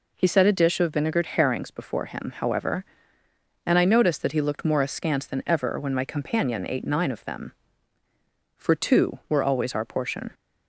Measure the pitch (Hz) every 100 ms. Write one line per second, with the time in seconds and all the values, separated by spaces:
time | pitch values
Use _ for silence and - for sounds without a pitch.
0 | _ _ 185 196 196 196 170 - 170 151
1 | 156 170 165 - 139 117 - - - -
2 | - - - - 123 101 - 190 - _
3 | _ _ _ _ _ _ - 175 180 226
4 | 202 156 160 156 147 147 156 151 139 -
5 | 160 139 - - - 160 127 - 143 131
6 | 127 147 - 226 139 110 92 123 - 147
7 | 170 117 - 58 - _ _ _ _ _
8 | _ _ _ _ _ _ - 165 - 233
9 | 117 - _ 147 135 127 120 110 113 127
10 | 123 - - - _ _